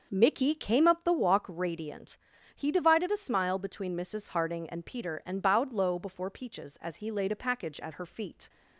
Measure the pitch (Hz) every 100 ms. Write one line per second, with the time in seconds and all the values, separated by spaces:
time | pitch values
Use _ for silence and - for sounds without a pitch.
0 | _ 190 254 - 269 311 - 240 330 339
1 | 339 339 185 196 - 170 180 165 151 139
2 | - - _ _ - _ 285 330 302 320
3 | 349 415 - 208 180 190 190 - 185 175
4 | 180 214 - 175 165 170 165 170 - 247
5 | 180 156 - 190 190 208 269 226 185 180
6 | 185 - 185 - 247 - 143 - 175 -
7 | 214 208 196 208 247 247 165 143 160 -
8 | 175 - 196 - - _ _